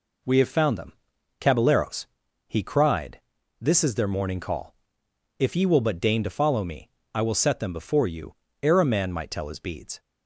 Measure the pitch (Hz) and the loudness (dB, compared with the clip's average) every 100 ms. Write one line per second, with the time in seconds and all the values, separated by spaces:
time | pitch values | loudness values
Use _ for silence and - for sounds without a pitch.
0 | _ _ 127 131 123 - 156 113 - _ | _ _ 0 2 4 2 0 -2 -8 _
1 | _ _ _ _ 139 120 123 127 73 - | _ _ _ _ 2 4 4 4 0 -8
2 | - _ _ _ _ 110 - 143 151 92 | -14 _ _ _ _ -4 0 2 2 0
3 | 69 - _ _ _ _ 123 175 147 113 | -4 -16 _ _ _ _ 0 2 0 0
4 | 101 95 95 92 - 78 - _ _ _ | -2 0 -2 -4 -4 -6 -8 _ _ _
5 | _ _ _ _ 131 170 190 156 113 87 | _ _ _ _ -2 0 2 2 2 0
6 | 113 110 104 - 151 123 90 76 - _ | 0 0 -2 -2 0 0 -4 -8 -16 _
7 | _ 113 113 107 151 - 101 82 - 151 | _ -4 -2 0 0 0 -4 -6 0 0
8 | 107 82 - _ _ _ 143 180 156 107 | 0 -4 -12 _ _ _ 2 2 4 0
9 | 95 87 78 - 76 76 92 76 - - | 0 -4 -6 -6 -8 -8 -8 -8 -12 -16
10 | _ _ | _ _